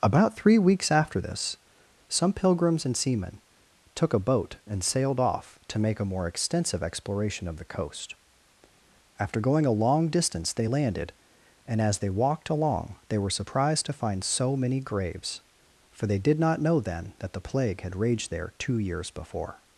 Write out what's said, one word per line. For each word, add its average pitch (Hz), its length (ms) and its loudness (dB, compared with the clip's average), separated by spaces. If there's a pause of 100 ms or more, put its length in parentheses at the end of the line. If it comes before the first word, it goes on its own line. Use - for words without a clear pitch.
About 147 320 8
three 220 220 8
weeks 190 340 6
after 151 300 4
this, - 360 -6 (520)
some - 240 2
Pilgrims 170 540 2
and 123 100 -2
seamen 104 420 -2 (540)
took - 220 0
a 107 40 2
boat 104 360 0 (100)
and 101 180 -6
sailed 135 360 -2
off 110 480 -2
to - 100 -8
make 107 220 0
a 104 60 -2
more 92 200 -4
extensive 101 560 -4
exploration 98 680 -6
of 80 100 -8
the 87 80 -14
coast. - 500 -10 (1040)
After 107 200 -4
going 143 280 2
a 127 40 2
long 127 360 2
distance 156 460 -2
they 113 140 -2
landed, 113 460 -2 (560)
and 113 140 -2
as 104 180 0
they 101 120 -2
walked 127 380 -2
along 147 460 -2 (140)
they 107 100 -2
were 98 120 -2
surprised 143 560 -2
to - 60 -8
find 98 300 -4
so 131 320 -2
many 131 240 -2
graves, 95 600 -6 (500)
for - 160 -6
they 101 120 0
did 147 200 2
not 160 220 2
know 156 180 2
then 85 400 -6
that 98 140 -10
the 92 80 -8
plague 120 400 -4
had 90 160 -8
raged 113 340 -2
there 82 260 -8
two 120 220 -4
years 85 320 -6
before. 80 480 -10 (180)